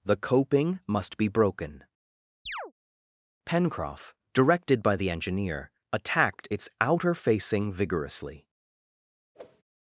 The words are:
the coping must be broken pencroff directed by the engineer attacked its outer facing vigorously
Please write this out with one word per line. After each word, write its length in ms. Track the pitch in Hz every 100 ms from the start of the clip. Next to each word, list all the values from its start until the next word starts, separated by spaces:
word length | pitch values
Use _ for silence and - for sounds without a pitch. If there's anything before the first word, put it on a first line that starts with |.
the 120 | 101
coping 640 | 101 - 127 139 139 160 185 -
must 280 | 104 - -
be 100 | 107
broken 560 | 107 101 - 78 69 - _ _ _ _ _ - - 539 _ _ _ _ _ _ _ -
pencroff 680 | 170 175 - 73 73 - _ _
directed 480 | 123 131 175 - 127
by 120 | 107
the 140 | 98 95
engineer 640 | 85 95 92 98 73 - _ _
attacked 580 | 110 - 165 123 - -
its 200 | 104 - _
outer 340 | 117 165 175
facing 580 | 170 - 107 - 104 104
vigorously 760 | 90 95 85 71 - 73 73 _ _ _ _ _ _ _ _ _ _ - _ _ _